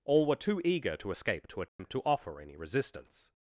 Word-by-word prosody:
All 150 +2 +7
were 150 -1 +4
too 205 +4 0
eager 175 -3 +2
to - - -6
escape - - -1
to - - -7
attempt 95 - -11
to 130 - -1
offer 145 - +1
any 75 -1 -16
resistance. 75 +1 -4
145 Hz, 205 wpm, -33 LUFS, -, -, All